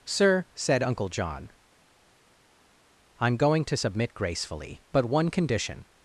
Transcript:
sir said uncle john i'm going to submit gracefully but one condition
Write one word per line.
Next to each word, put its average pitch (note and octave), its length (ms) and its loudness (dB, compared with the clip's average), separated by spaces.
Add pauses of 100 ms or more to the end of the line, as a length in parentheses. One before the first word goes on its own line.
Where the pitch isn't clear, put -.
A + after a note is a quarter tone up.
sir F#3+ 400 4 (100)
said B2+ 260 2
uncle A#2 280 0
john E2 420 -6 (1700)
i'm B2 180 2
going D3+ 280 2
to C#3 120 -2
submit A2+ 400 -2
gracefully - 800 -6
but B2+ 140 2
one D#3 260 2
condition - 540 -2 (180)